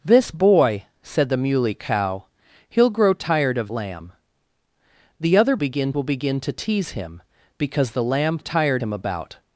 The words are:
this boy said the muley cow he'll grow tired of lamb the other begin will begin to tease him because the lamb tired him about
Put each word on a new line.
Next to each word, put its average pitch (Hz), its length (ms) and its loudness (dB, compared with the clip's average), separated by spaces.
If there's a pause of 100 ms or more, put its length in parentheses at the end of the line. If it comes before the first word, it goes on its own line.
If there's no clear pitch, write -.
this 240 280 4
boy 160 540 4 (180)
said 143 260 -2
the 131 80 0
muley 127 360 0
cow 98 520 -4 (420)
he'll 240 220 2
grow 208 240 2
tired 147 440 0
of 107 140 -4
lamb 92 420 -8 (1080)
the 170 160 2
other 233 200 4
begin 139 400 -2
will 143 80 0
begin 135 380 -2
to 135 120 -4
tease 208 380 -4
him 82 320 -10 (360)
because 143 320 -2
the 123 120 -4
lamb 147 360 -2
tired 143 440 -2
him 113 160 -4
about 95 440 -8 (180)